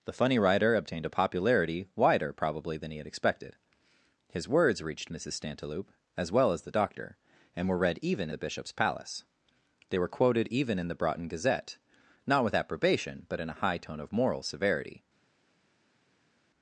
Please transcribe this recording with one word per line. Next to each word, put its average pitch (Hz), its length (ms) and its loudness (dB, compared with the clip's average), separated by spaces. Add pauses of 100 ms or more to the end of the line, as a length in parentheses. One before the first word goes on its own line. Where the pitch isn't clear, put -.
The 107 80 -8
funny 127 260 4
writer 101 340 6
obtained 85 320 -2
a 78 60 -4
popularity 92 720 2 (100)
wider 110 380 2
probably 78 440 -2
than 78 120 -8
he 78 80 -10
had 73 80 -12
expected. - 500 -4 (760)
His 85 160 -6
words 131 340 4
reached 78 300 -8
Missus 76 280 -8
Stantiloup, 76 500 -6 (280)
as 87 140 -4
well 117 200 4
as 85 120 -2
the - 80 -12
Doctor, 67 460 -2 (380)
and 92 140 0
were 92 80 2
read 87 240 2
even 127 280 -2
the 73 80 -6
Bishop's - 340 -8
palace. - 520 -4 (640)
They 95 80 0
were 87 100 0
quoted 120 420 2
even 117 280 0
in 87 100 -2
the 85 60 -4
'Broughton 82 340 -2
Gazette,' 87 480 -2 (500)
not 135 180 4
with 98 100 0
approbation, 82 760 0
but 85 120 -4
in 80 100 -6
a 78 100 -12
high 92 180 0
tone 76 220 -10
of 73 120 -10
moral 98 300 0
severity. 78 600 -2 (1600)